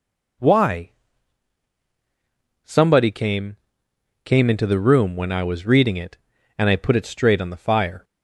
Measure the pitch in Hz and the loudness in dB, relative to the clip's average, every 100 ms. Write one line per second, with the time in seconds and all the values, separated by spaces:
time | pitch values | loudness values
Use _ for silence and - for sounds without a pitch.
0 | _ _ _ _ 127 208 180 87 85 _ | _ _ _ _ 0 2 0 -4 -12 _
1 | _ _ _ _ _ _ _ _ _ _ | _ _ _ _ _ _ _ _ _ _
2 | _ _ _ _ _ _ _ - 165 147 | _ _ _ _ _ _ _ 0 4 4
3 | 117 - 107 101 101 104 _ _ _ _ | 2 -2 -4 -4 -6 -16 _ _ _ _
4 | _ _ - 131 123 107 104 98 107 139 | _ _ 0 2 2 0 0 0 2 2
5 | 98 87 90 92 90 87 98 131 123 90 | 2 -4 -4 -4 -4 -6 2 2 2 -2
6 | 85 - _ _ _ - 104 98 - 120 | -10 -16 _ _ _ -4 0 0 0 -2
7 | - - 120 98 90 87 - 110 90 90 | -2 -2 0 0 -2 -8 -2 -2 -2 -8
8 | _ _ | _ _